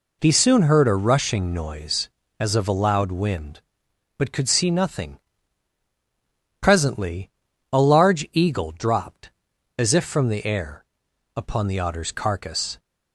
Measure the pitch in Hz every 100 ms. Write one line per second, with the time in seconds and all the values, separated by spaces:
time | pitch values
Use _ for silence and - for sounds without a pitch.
0 | _ _ 160 151 247 254 151 156 127 98
1 | 104 139 - 107 90 85 78 76 78 -
2 | - _ _ _ 107 110 101 95 104 101
3 | 98 90 104 90 73 - _ _ _ _
4 | _ - - - 131 - 180 170 190 -
5 | 78 67 _ _ _ _ _ _ _ _
6 | _ _ _ _ _ _ - 196 139 113
7 | 90 87 98 _ _ _ _ 131 139 151
8 | 190 170 - 165 175 123 80 82 113 110
9 | - _ - _ _ _ _ - 117 170
10 | - 156 127 104 110 104 82 73 _ _
11 | _ _ _ - - 113 101 95 87 82
12 | 82 - 107 101 82 - - - _ _
13 | _